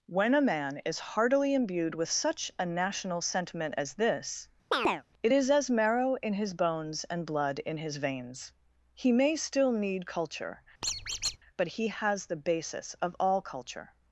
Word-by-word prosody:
When 200 +7 +3
a 295 - +6
man 145 - 0
is 160 0 -4
heartily 275 +5 +4
imbued 180 -11 0
with 165 0 -2
such 315 +2 +1
a 185 - -1
national 180 0 -2
sentiment 170 -3 -2
as 140 -1 -2
this, 225 +2 -1 0.7
it 230 +4 +5
is 275 0 +5
as 285 -3 +5
marrow 240 +3 +3
in 220 -4 -3
his 205 0 -2
bones 160 -3 -1
and 175 0 -5
blood 145 -3 -1
in 155 +1 -5
his 155 -1 -5
veins. 130 - -6 0.4
He 255 - +3
may 275 +6 +5
still 275 -3 +2
need 195 -4 -1
culture, 165 -3 -6 0.9
but 185 - +1
he 225 +7 -2
has 205 -2 -1
the 175 - -3
basis 165 +1 -3
of 175 0 -2
all 190 0 +3
culture. 130 -8 -11
185 Hz, 160 wpm, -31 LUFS, 160-230 Hz, 0.9 s, a